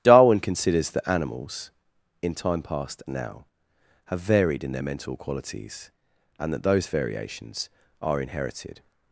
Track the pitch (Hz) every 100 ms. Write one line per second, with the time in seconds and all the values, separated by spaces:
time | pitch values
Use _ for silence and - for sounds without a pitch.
0 | - 123 127 104 - 90 - 85 78 -
1 | - 90 71 60 71 - - _ _ _
2 | _ _ 87 78 90 85 73 73 67 -
3 | - 67 57 53 - _ _ _ _ _
4 | - 92 92 104 87 69 67 65 69 71
5 | - 65 - 69 - 53 52 - - _
6 | _ _ _ _ 78 71 95 98 - 78
7 | 62 52 53 - 57 - - _ _ _
8 | 78 71 65 80 65 - - 50 _ _
9 | _